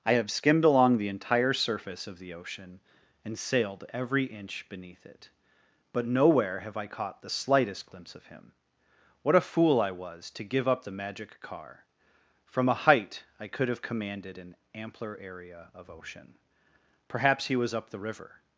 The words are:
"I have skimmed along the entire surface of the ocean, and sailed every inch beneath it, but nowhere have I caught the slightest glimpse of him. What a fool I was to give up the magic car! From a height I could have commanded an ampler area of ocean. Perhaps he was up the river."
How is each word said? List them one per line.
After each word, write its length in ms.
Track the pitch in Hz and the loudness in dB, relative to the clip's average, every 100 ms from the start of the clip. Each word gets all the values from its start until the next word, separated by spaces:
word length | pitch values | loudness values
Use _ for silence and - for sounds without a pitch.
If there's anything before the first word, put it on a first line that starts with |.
"I 80 | 110 | 4
have 180 | 120 104 | 2 2
skimmed 340 | - 147 160 | 2 4 6
along 320 | 160 135 127 117 | 8 8 6 4
the 120 | 101 | 0
entire 440 | 98 - 120 127 | -6 0 2 2
surface 540 | - - 104 - 90 - | 0 -2 -4 -6 -12 -12
of 100 | 90 | -12
the 160 | 90 | -12
ocean, 480 | 85 90 - 92 92 _ _ _ _ | -12 -12 -14 -14 -18 _ _ _ _
and 140 | 110 110 | -12 -10
sailed 460 | - 127 104 98 - | -2 0 0 -6 -10
every 300 | 123 123 135 | -8 0 0
inch 440 | 131 107 98 - - | 0 -6 -10 -12 -10
beneath 380 | 95 90 87 | -14 -14 -18
it, 240 | - - - _ _ _ _ _ _ | -20 -20 -20 _ _ _ _ _ _
but 140 | 120 120 | -4 0
nowhere 540 | 123 156 143 98 92 | 6 6 6 2 -4
have 140 | 104 | -6
I 120 | 107 104 | -8 -8
caught 340 | - 101 - | -6 -6 -6
the 80 | 101 | -10
slightest 580 | - - 135 110 92 | -8 4 4 4 -4
glimpse 300 | - 92 87 | -14 -18 -18
of 120 | 90 - | -20 -18
him. 260 | 78 - _ _ _ _ _ _ _ | -20 -20 _ _ _ _ _ _ _
What 120 | 139 | 4
a 60 | 175 | 4
fool 400 | - - 165 127 | 4 4 6 6
I 100 | 98 | 2
was 400 | 92 90 85 - | -4 -12 -14 -16
to 140 | - | -14
give 240 | 104 131 127 | -4 -2 0
up 160 | 127 | 0
the 60 | - | -2
magic 500 | 98 101 101 104 - | -8 -8 -10 -14 -16
car! 420 | - 87 69 - _ _ _ _ _ _ | -14 -14 -14 -20 _ _ _ _ _ _
From 240 | _ - 127 | _ 0 0
a 180 | 123 - | 4 6
height 360 | 135 98 - - _ | 6 4 -16 -18 _
I 80 | 104 | -12
could 180 | - 127 | -2 -2
have 140 | 117 | -2
commanded 560 | - 113 101 101 95 92 | -4 -4 -4 -8 -10 -14
an 180 | 90 85 _ | -16 -20 _
ampler 440 | 110 110 - 110 101 | -14 -14 -10 -10 -10
area 500 | 95 90 90 85 85 | -12 -14 -14 -18 -18
of 160 | 90 87 | -20 -18
ocean. 460 | 82 - - - _ _ _ _ _ _ _ _ | -16 -16 -16 -20 _ _ _ _ _ _ _ _
Perhaps 380 | 123 139 135 - | 2 2 2 0
he 100 | 131 | 0
was 160 | 117 | 0
up 160 | 110 - | -4 -6
the 100 | 101 | -10
river." 420 | 107 110 - - _ | -8 -10 -16 -20 _